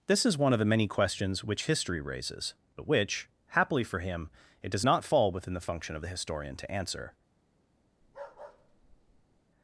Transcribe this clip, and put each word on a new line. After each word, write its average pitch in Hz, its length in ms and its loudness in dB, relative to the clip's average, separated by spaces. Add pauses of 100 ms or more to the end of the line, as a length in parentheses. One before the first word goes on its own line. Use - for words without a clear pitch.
This 202 180 4
is 196 120 4
one 139 140 4
of 117 80 4
the 107 60 4
many 110 220 4
questions 95 560 0
which 104 240 -2
history - 340 0
raises, 67 540 -8 (200)
but - 120 -10
which 110 420 0 (200)
(happily 165 340 2
for 95 160 -4
him) 85 320 -4 (320)
it 95 80 -6
does 104 140 0
not 139 200 4
fall 110 300 4
within 90 220 -6
the 87 60 -4
function 85 360 -6
of 76 80 -6
the 87 60 -6
historian 76 480 -6
to - 140 -10
answer. 71 460 -6 (2500)